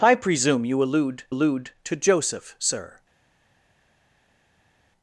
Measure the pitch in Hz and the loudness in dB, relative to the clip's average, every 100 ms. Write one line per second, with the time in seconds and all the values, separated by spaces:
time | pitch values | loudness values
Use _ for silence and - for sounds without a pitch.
0 | 220 247 196 156 135 131 117 131 131 151 | 6 4 2 0 2 0 0 0 0 0
1 | 139 127 - 131 151 131 123 _ - 160 | -2 -6 -10 -2 0 -2 -8 _ -10 -2
2 | 185 180 - 107 - - - 117 85 - | 2 2 0 -8 -14 -6 -6 -6 -12 -20
3 | _ _ _ _ _ _ _ _ _ _ | _ _ _ _ _ _ _ _ _ _
4 | _ _ _ _ _ _ _ _ _ _ | _ _ _ _ _ _ _ _ _ _